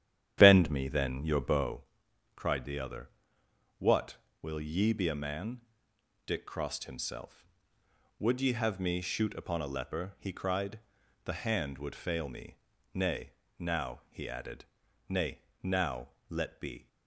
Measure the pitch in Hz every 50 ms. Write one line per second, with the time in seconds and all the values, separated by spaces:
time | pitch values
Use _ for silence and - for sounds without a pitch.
0 | _ _ _ _ _ _ _ - 104 98 98 95 85 73 73 67 67 67 71 71
1 | 67 64 64 67 73 78 73 71 65 - 76 71 67 60 57 - - _ _ _
2 | _ _ _ _ _ _ _ - - 85 73 67 62 67 71 69 67 62 60 58
3 | 62 - _ _ _ _ _ _ _ _ _ _ _ _ _ _ 90 107 113 -
4 | - - - - _ _ _ _ - 80 78 78 78 78 80 90 104 110 113 110
5 | 95 82 76 73 73 73 73 78 95 113 127 120 _ _ _ _ _ _ _ _
6 | _ _ _ _ _ - 87 80 - - - 85 78 73 - - - - 65 62
7 | - - - 58 - - - - - _ _ _ _ _ _ _ _ _ _ _
8 | _ _ _ _ 104 113 127 127 135 131 120 110 113 113 98 90 92 90 87 90
9 | 87 - - - 110 104 - - - - 87 82 76 69 67 65 64 - - 82
10 | 90 98 98 _ - 98 90 - - 95 92 98 101 101 104 110 _ _ _ _
11 | _ _ _ _ _ - 92 - - 117 110 98 78 69 67 67 71 73 - -
12 | - 90 85 82 78 69 60 55 - - - _ _ _ _ _ _ _ _ 92
13 | 95 90 73 60 - - _ _ _ _ _ - 87 87 85 80 69 62 62 -
14 | _ _ - - 73 58 62 62 - 60 58 - - _ _ _ _ _ _ _
15 | _ - 95 92 85 69 - - _ _ _ _ - 95 92 92 90 73 64 60
16 | 62 - _ _ _ _ 80 82 80 - - _ 76 69 60 60 - _ _ _
17 | _